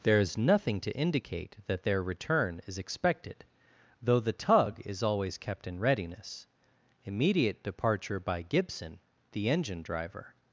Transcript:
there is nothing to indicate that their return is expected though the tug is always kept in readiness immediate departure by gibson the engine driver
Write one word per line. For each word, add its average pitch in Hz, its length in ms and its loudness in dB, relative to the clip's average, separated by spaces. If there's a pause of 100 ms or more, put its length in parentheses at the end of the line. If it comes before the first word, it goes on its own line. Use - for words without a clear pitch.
there 107 160 6
is 95 180 2
nothing 123 440 2
to - 160 -6
indicate 131 600 -4 (100)
that 92 160 -2
their 98 180 2
return 92 640 -2
is 92 140 -8
expected - 680 -4 (560)
though 123 200 4
the 110 120 0
tug 147 520 4
is 98 180 -6
always 101 340 0
kept - 300 -8
in 90 120 -8
readiness 101 680 -4 (580)
immediate 120 580 2
departure 101 560 -2
by 87 240 -4
gibson 87 560 -2 (340)
the 104 160 -2
engine 123 320 0
driver 85 540 -8 (180)